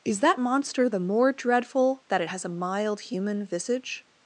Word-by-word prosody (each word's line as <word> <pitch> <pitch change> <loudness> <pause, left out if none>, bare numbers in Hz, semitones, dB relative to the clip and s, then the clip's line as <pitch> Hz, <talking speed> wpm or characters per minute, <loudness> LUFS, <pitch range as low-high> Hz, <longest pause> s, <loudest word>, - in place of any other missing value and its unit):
"Is 215 -2 -1
that 340 - +5
monster 255 0 +1
the 200 - -2
more 220 +9 +3
dreadful 255 +1 +1
that 190 -2 +2
it 165 - -3
has 185 +2 -7
a - - -5
mild 195 +4 -3
human 205 +2 -4
visage? 240 +8 -4
215 Hz, 185 wpm, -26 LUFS, 190-255 Hz, -, that